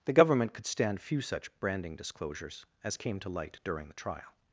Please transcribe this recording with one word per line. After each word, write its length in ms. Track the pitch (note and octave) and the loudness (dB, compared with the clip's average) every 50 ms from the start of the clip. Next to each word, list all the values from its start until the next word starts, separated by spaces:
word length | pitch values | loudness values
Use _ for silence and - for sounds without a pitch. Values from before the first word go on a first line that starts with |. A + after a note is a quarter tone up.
| _ | _
The 80 | - C3+ | 6 8
Government 380 | D#3 E3 D#3+ C#3+ B2 A2+ A2 | 8 8 10 8 4 4 2
could 140 | - - - | -2 -8 -8
stand 340 | - - - A#2+ G#2+ G2+ F#2+ | -6 0 0 0 0 0 -4
few 220 | - - D#3 C#3+ | -4 -2 -2 -2
such 340 | B2+ - - D#2 - - _ _ | -2 -2 -6 -6 -6 -10 _ _
branding 360 | - G2 F#2+ F#2+ F2 E2 D#2+ | -2 -2 -2 -2 -4 -6 -10
disclosures 680 | D#2+ - - - - E2 D2 D2+ - E2 - - - - _ _ _ - | -10 -12 -12 -8 -6 -6 -6 -6 -8 -10 -12 -14 -16 -20 _ _ _ -6
as 140 | G#2+ G#2 | -6 -6
came 220 | - - B2 G2+ F#2+ | -4 -4 -4 -4 -4
to 100 | - G2 | -6 -6
light 300 | F2+ F2 D#2 - - - _ | -6 -6 -6 -8 -12 -10 _
during 260 | F#2+ E2 D#2 D2+ | -4 -4 -4 -6
the 60 | D2 | -10
trial. 440 | - - - G#2 E2 D2 - - _ _ _ _ | -14 -8 -8 -6 -6 -8 -12 -18 _ _ _ _